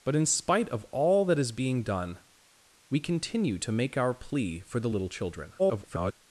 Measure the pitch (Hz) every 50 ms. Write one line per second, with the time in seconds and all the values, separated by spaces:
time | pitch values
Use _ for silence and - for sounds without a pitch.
0 | _ - 139 156 156 151 - - - - 175 214 233 - - 107 - - - 127
1 | 147 170 190 202 202 180 170 143 135 117 113 117 131 131 127 123 110 107 101 92
2 | 90 90 87 - - _ _ _ _ _ _ _ _ _ _ _ _ _ 131 151
3 | 147 - 175 165 - - - 233 208 143 98 87 - - 107 113 123 135 - 139
4 | 123 127 123 - - - - 143 113 90 82 82 98 - - 120 110 120 110 98
5 | 92 90 - - 104 90 80 80 73 78 - - 190 190 - 101 - - - 85
6 | 87 185 - _ _ _